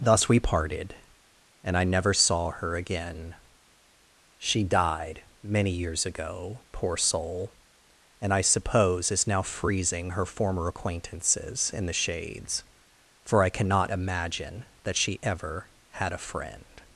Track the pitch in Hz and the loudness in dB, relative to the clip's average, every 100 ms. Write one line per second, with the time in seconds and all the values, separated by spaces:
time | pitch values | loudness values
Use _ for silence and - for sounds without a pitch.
0 | 120 110 - 120 - 82 78 - 87 - | 6 6 8 6 6 0 0 -4 -8 -14
1 | - - _ _ _ _ 92 90 90 92 | -20 -20 _ _ _ _ 0 2 4 4
2 | 98 95 - 85 85 - 85 85 87 87 | 4 4 4 2 0 -4 -4 -4 -4 -6
3 | 85 80 82 - - _ _ _ _ _ | -6 -10 -12 -14 -20 _ _ _ _ _
4 | _ _ _ _ - 117 95 95 85 78 | _ _ _ _ -2 0 2 4 4 0
5 | 78 - - - 104 104 98 87 85 82 | -6 -10 -18 -16 -2 2 2 0 -2 -2
6 | 92 90 80 90 90 123 - - 92 85 | -4 -4 -8 -8 -8 -10 -12 -4 -2 0
7 | - 85 87 90 101 - _ _ _ _ | 0 0 -4 -6 -6 -10 _ _ _ _
8 | _ _ 98 98 95 107 - 120 95 90 | _ _ 2 2 4 2 2 4 4 2
9 | 87 98 - 95 92 - - 98 87 87 | 0 0 2 0 -2 -2 0 2 0 -2
10 | 90 90 90 - 101 92 85 - 101 85 | -4 -4 -4 -2 0 0 -2 -4 -6 -6
11 | - 85 - - 78 - - - 90 82 | -8 -4 0 0 -2 -4 -4 -2 -2 -2
12 | - 85 82 - - - - - _ _ | -2 -4 -8 -10 -6 -8 -8 -20 _ _
13 | _ _ - 107 92 - 101 98 90 95 | _ _ 2 6 6 4 2 4 2 0
14 | 92 90 85 - 71 110 - - - - | -2 -2 -4 -6 -8 -10 -16 -10 -4 -2
15 | - 92 113 85 80 80 - - _ - | -2 -2 -4 -4 -6 -8 -10 -20 _ -6
16 | 92 87 - - 71 - - - - | -4 -4 -8 -8 -8 -14 -20 -20 -20